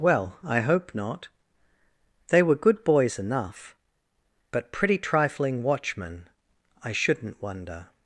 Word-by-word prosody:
"Well, 150 - +2
I 120 +1 +1
hope 175 +7 0
not. 105 -2 -7 1.0
They 175 - +8
were 160 -4 +4
good 220 +8 +3
boys 140 - +3
enough, 105 0 -6 0.7
but - - -5
pretty 200 0 +2
trifling 145 -6 0
watchmen, 95 -10 -4 0.5
I - - -7
shouldn't - - -1
wonder." 90 -4 -11
135 Hz, 120 wpm, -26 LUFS, 100-165 Hz, 1.0 s, They